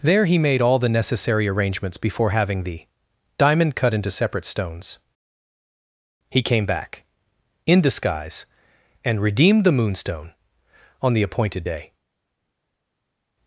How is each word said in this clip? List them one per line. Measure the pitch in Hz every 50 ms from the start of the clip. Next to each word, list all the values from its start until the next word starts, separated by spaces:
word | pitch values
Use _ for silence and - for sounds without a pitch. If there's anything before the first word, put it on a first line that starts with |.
| -
There | 147 185 214 214
he | 165 180
made | 165 151 147 135 127
all | 120 120 131 131
the | 123 117
necessary | 113 113 107 - 127 101 - - 110 107 107
arrangements | 101 95 104 101 98 95 - - 92 -
before | - - 107 - - 113 101
having | 95 113 104 95 101 95 87
the | 90 85 80 - _ _ _ _ _ _ _ _ _ _
Diamond | - 139 147 151 165 170 156 135
cut | - - 120 107
into | 104 98 101
separate | - - 120 - - 95 -
stones. | - - - 95 85 82 85 - - - _ _ _ _ _ _ _ _ _ _ _ _ _ _ _ _ _ _ _ _ _ _ _ _ _ _ _
He | - 131
came | 123 - 123 110 104
back | 98 90 80 82 - - - _ _ _ _ _ _ _ _ _ _ _ _ _
(in | - 175 185
disguise), | 156 135 - - - 95 82 76 76 80 - - - _ _ _ _ _ _ _ _ _ _ _ -
and | 123 113 104
redeemed | 101 107 101 110 151 190 214 220 190
the | 180
Moonstone, | 147 123 113 104 95 - - - 85 78 76 82 _ _ _ _ _ _ _ _ _ _ _ _ _ _
on | - 127 120
the | 113 101
appointed | 92 - - 113 101 - 92 85
day. | 87 82 76 - _ _ _ _ _ _ _ _ _ _ _ _ _ _ _ _ _ _ _ _ _ _ _ _ _ _ _ _ _ _ _ _